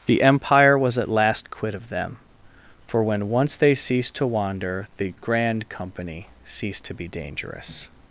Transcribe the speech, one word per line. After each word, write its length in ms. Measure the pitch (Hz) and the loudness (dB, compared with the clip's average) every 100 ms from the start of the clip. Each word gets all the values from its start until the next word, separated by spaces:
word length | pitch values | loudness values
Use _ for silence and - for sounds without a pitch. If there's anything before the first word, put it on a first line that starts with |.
| - | 4
The 140 | 117 | 4
empire 560 | 135 139 - 139 139 139 | 6 4 4 6 6 6
was 200 | 131 120 | 2 0
at 120 | 107 | 0
last 420 | 110 107 110 - | 2 2 0 -6
quit 240 | - 110 | -8 -6
of 140 | 98 113 | -6 -8
them, 280 | 90 87 - - - - - - - | -6 -6 -10 -20 -20 -20 -20 -20 -20
for 180 | - 113 | -4 0
when 260 | 110 104 101 | 0 0 0
once 260 | 120 147 | 0 0
they 200 | - 147 | 4 4
ceased 400 | 135 - 127 123 | 4 2 0 0
to 120 | - 131 | -2 -2
wander 640 | 113 98 98 92 92 92 - | 0 -2 -2 -4 -6 -8 -6
the 160 | 98 90 | -6 -6
"Grand 480 | - 117 117 110 110 | -2 0 0 -2 -6
Company" 580 | - 90 92 90 80 - - | -10 -10 -8 -10 -10 -14 -20
ceased 400 | - - 104 - | -10 -6 -4 -6
to 80 | - | -10
be 140 | 95 87 | -10 -8
dangerous. 800 | 85 73 71 50 - - - - - - | -8 -8 -10 -10 -12 -10 -10 -10 -16 -20